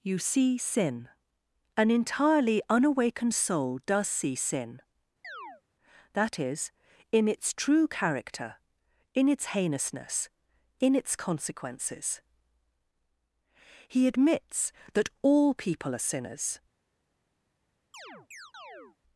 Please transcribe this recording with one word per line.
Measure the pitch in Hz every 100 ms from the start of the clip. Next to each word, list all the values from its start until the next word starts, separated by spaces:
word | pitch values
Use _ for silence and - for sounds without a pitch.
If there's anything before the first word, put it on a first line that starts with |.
You | 190 185
see | - 269 262 247
sin. | - 247 170 120 120 _ _ _ _ _ _ -
An | 220
entirely | 233 226 - 294 311 233 214 -
unawakened | 226 294 269 240 - 233
soul | 220 - 170 131 131
does | - 202 202
see | - 151
sin; | 131 - 143 117 120 _ _ _ _ - 1077 988 659 _ _ _ - _
that | - 220 -
is, | 131 156 - _ _ _ _
in | 226 214
its | - -
true | - - 311 311
character, | - 180 135 - - 117 - _ _ _ _ _ 262
in | 269
its | 285 -
heinousness, | 202 175 139 - 131 - - - _ _ _ _ _
in | 262
its | 269 - -
consequences. | - 160 - - 131 123 - - - - _ _ _ _ _ _ _ _ _ _ _ _ _ _ - - -
He | 254 254
admits | 247 285 320 _ - - - -
that | 208 214 _
all | 277 294 294
people | 254 - 156 143 123
are |
sinners. | - 143 123 - - - _ _ _ _ _ _ _ _ _ _ _ _ _ - 587 349 - - - 807 640 605 466 _ _